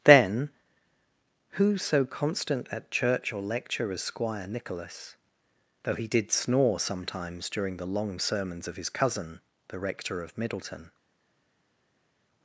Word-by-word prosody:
Then, 130 -1 +10 1.0
who 200 0 +4
so 145 -7 +3
constant 145 -1 -1
at 110 +2 -7
church 125 0 +2
or 100 -3 -5
lecture 115 +1 -2
as 90 - -3
Squire 110 -5 -3
Nicholas 100 -6 -8 0.7
though - - 0
he 115 - -5
did 110 -2 +2
snore 125 -6 +4
sometimes 90 -2 -4
during 95 -3 -3
the 90 0 -7
long 100 -1 -3
sermons 90 -4 -1
of 85 - -7
his 90 -3 -3
cousin, 100 -11 -1 0.3
the - - -8
Rector 90 - -4
of 85 0 -12
Middleton? 110 -5 -6
105 Hz, 130 wpm, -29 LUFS, 90-125 Hz, 1.0 s, Then